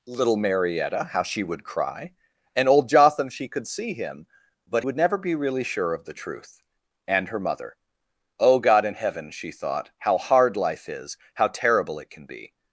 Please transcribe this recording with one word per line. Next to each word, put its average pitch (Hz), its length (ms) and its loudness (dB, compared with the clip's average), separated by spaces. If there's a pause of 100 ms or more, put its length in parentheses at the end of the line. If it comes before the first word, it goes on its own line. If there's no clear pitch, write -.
Little 120 300 2
Marietta 95 720 -2
how 92 100 0
she 104 220 -4
would 82 200 -6
cry. 76 500 -6 (420)
And 131 120 2
old 135 220 6
Jotham 147 400 6
she 131 180 -10
could 120 200 -6
see 220 260 -8
him, 78 340 -8 (400)
but 113 160 0
would 127 140 -4
never 180 200 2
be 175 180 -4
really 135 300 -2
sure 85 300 -2
of 82 100 -10
the 78 80 -14
truth. - 480 -12 (460)
And 92 220 0
her 107 120 -6
mother. 73 380 -6 (600)
"Oh 127 200 6
God 107 260 4
in 104 80 -4
heaven," 82 380 -6
she - 200 -12
thought, 73 400 -8 (100)
"how 98 180 2
hard 127 400 4
life 82 320 -4
is! 71 260 -12 (160)
How 110 160 0
terrible 90 500 0
it 76 120 -16
can 73 160 -20
be." 58 260 -16 (200)